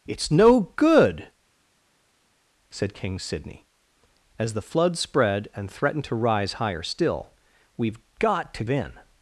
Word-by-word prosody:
"It's - - -5
no 230 +9 +8
good!" 320 - +4 1.4
said 100 -1 -6
King 95 -3 -8
Sidney, - - -10 0.7
as 110 0 -3
the 110 - -5
flood 170 - 0
spread 100 - 0
and 100 -1 -10
threatened 145 +5 -2
to - - -5
rise 110 -4 -1
higher - - -3
still, - - -3 0.5
"we've 115 -1 -3 0.2
got 205 -8 0
to 110 - -7
in." 135 -4 -3
120 Hz, 130 wpm, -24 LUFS, 105-175 Hz, 1.4 s, no